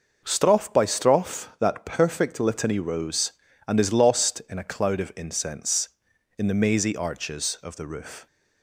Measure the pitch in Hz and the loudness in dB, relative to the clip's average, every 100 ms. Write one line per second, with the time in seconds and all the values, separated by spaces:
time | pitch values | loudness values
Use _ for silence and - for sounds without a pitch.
0 | _ _ - - 160 208 - 127 104 - | _ _ -6 2 4 4 4 2 2 2
1 | 127 147 180 - - _ 104 - - - | 4 4 2 -10 -14 _ -2 -2 -8 0
2 | 165 - 151 - 110 107 113 104 82 82 | 0 2 -4 0 -2 0 -2 -2 -2 -4
3 | 80 - - _ _ _ - 107 101 113 | -4 -4 -4 _ _ _ -2 0 2 6
4 | 120 120 - - - 92 - - 101 95 | 4 4 -2 -4 -12 -10 -10 -2 -2 0
5 | 90 - 82 - 80 76 - - - _ | -6 -8 -8 -6 -8 -8 -4 -4 -4 _
6 | _ _ _ - 101 101 107 107 104 76 | _ _ _ -4 0 2 2 2 0 -2
7 | 85 - - 76 - - - - 76 76 | -4 -6 -10 -6 -6 -6 -12 -12 -10 -10
8 | - - - _ _ _ | -12 -18 -20 _ _ _